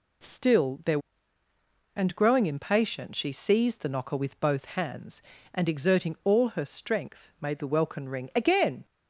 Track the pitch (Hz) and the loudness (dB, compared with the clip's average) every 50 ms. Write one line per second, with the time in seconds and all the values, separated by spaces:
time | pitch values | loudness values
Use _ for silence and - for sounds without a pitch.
0 | _ _ _ _ - - - - - 254 240 185 139 131 131 - - 170 156 147 | _ _ _ _ -12 -12 -12 0 4 4 6 6 4 2 -4 -4 -2 0 0 0
1 | - _ _ _ _ _ _ _ _ _ _ _ _ _ _ _ _ _ _ - | -2 _ _ _ _ _ _ _ _ _ _ _ _ _ _ _ _ _ _ -2
2 | 190 180 - - 208 226 254 262 220 160 143 143 - - 208 220 226 - - - | -2 -2 2 2 4 4 4 4 2 0 -2 -6 -2 0 2 2 2 0 -4 -10
3 | 127 - - - - 143 135 - - - 202 226 233 240 226 - - 143 135 131 | -10 -10 -8 -6 -6 -6 -6 -6 2 2 2 4 4 0 -2 -4 -6 -4 -4 -4
4 | 123 - 151 135 139 135 - _ - 151 143 135 - - - 185 170 135 123 - | -4 -4 -4 -4 -4 -6 -4 _ 0 0 0 0 -4 -6 -6 -6 -4 -4 -8 -12
5 | - - - - _ - - - _ _ - 185 175 165 160 143 131 185 190 190 | -14 -14 -16 -18 _ -20 -20 -20 _ _ -4 -2 0 0 -2 0 2 4 4 4
6 | - 165 165 _ _ 202 202 226 254 233 - 180 143 - - - - - 226 196 | 2 -2 -6 _ _ 2 4 4 4 2 0 -4 -6 -6 -8 -12 -4 -2 -4 -2
7 | 139 - - - - - _ _ 151 147 151 143 147 135 143 160 160 - - 147 | -4 -8 -16 -20 -20 -20 _ _ -6 -6 -4 -4 -2 0 2 2 2 0 -2 -10
8 | 139 131 135 131 127 - _ 233 226 - 359 403 339 160 127 123 - _ _ _ | -8 -6 -6 -6 -8 -2 _ 0 2 2 2 4 2 0 -2 -6 -16 _ _ _
9 | _ | _